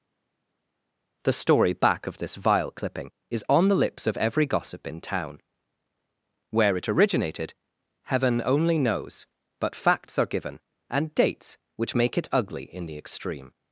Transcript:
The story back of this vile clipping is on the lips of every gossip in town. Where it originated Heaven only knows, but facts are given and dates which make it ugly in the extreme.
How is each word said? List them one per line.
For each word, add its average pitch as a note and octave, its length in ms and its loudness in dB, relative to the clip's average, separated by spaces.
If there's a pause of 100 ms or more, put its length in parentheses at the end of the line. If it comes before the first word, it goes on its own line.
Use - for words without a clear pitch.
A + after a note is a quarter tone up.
(1200)
The B2+ 100 2
story G#2+ 420 4
back F#2+ 320 2
of G2 100 -8
this - 180 -6
vile G2 360 2
clipping D#2 400 -8 (180)
is A2+ 180 -4
on F3 220 6
the G3+ 60 4
lips B2 320 0
of G#2+ 100 0
every A#2 300 2
gossip - 400 -4
in D#2+ 160 -8
town. D2+ 380 -6 (1080)
Where G#2 300 2
it - 100 -4
originated G#2+ 640 0 (520)
Heaven B2 380 2
only D#3+ 360 2
knows, F2+ 480 -2 (320)
but G#2+ 160 -4
facts - 420 0
are B2+ 80 2
given D#2 360 -6 (280)
and D3+ 280 -2
dates - 420 0 (160)
which A2+ 220 -4
make A#2+ 220 2
it E3 140 -4
ugly F2 400 -2
in F2 140 -8
the D#2 100 -8
extreme. D2 560 -8 (200)